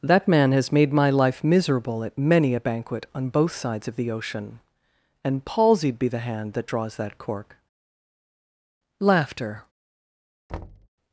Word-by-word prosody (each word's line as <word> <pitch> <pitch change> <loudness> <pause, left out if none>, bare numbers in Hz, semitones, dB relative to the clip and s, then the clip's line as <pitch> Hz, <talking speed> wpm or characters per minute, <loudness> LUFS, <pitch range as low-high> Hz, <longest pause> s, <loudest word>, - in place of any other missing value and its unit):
That 185 +3 +4
man 145 -7 +5
has 135 -1 +1
made 150 -1 +4
my 145 -1 +4
life 130 -1 +2
miserable 135 -9 +1
at 110 - -10
many 145 -2 +3
a 120 - -2
banquet 115 0 -6
on 130 -2 -5
both 150 +5 +1
sides 110 -4 -6
of 120 -3 -9
the 120 -1 -3
ocean, 110 0 -8 0.7
and 135 0 -2
palsied 215 - +3
be 125 - 0
the 120 -1 -5
hand 110 -3 -7
that 120 - -6
draws 110 -2 -5
that 105 -2 -8
cork. 105 -3 -10 1.4
Laughter. 135 - 0
130 Hz, 145 wpm, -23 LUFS, 115-150 Hz, 1.4 s, man